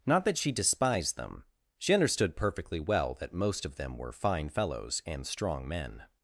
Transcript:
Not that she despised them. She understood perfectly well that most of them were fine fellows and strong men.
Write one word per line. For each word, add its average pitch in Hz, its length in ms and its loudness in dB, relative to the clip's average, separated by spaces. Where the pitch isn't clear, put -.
Not 175 200 2
that 190 120 2
she - 140 0
despised 110 640 2
them. 50 280 -10
She - 160 4
understood 120 420 4
perfectly 95 440 -2
well 78 360 2
that - 180 -8
most 98 300 0
of 76 120 -6
them 65 220 -6
were 60 140 -8
fine 80 380 0
fellows 65 560 -4
and 71 200 -6
strong 71 420 -4
men. 69 360 -6